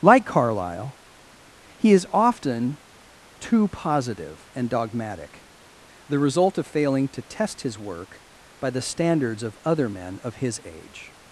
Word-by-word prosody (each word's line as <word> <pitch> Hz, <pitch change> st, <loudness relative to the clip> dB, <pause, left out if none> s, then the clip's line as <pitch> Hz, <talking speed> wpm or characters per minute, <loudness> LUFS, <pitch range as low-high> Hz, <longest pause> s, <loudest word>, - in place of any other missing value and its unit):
Like 255 Hz, +1 st, +10 dB
Carlyle, 105 Hz, +2 st, -1 dB, 0.8 s
he 225 Hz, -, +6 dB
is 195 Hz, 0 st, +7 dB
often 145 Hz, -, +2 dB, 0.6 s
too 225 Hz, -3 st, +3 dB
positive 140 Hz, -, -4 dB
and 125 Hz, -3 st, -3 dB
dogmatic, 115 Hz, -3 st, -5 dB, 0.6 s
the 145 Hz, -1 st, +1 dB
result 175 Hz, +7 st, +3 dB
of 165 Hz, -, -2 dB
failing 135 Hz, -3 st, +1 dB
to -, -, -11 dB
test 215 Hz, -2 st, -5 dB
his 120 Hz, -6 st, -6 dB
work 95 Hz, -3 st, -13 dB, 0.4 s
by 135 Hz, -2 st, -1 dB
the 130 Hz, +1 st, -4 dB
standards 135 Hz, -8 st, 0 dB
of 110 Hz, -3 st, -8 dB
other 150 Hz, -8 st, +1 dB
men 95 Hz, -1 st, -11 dB
of 120 Hz, -3 st, -8 dB
his 120 Hz, -2 st, -4 dB
age. -, -, -17 dB
130 Hz, 140 wpm, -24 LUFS, 110-160 Hz, 0.8 s, Like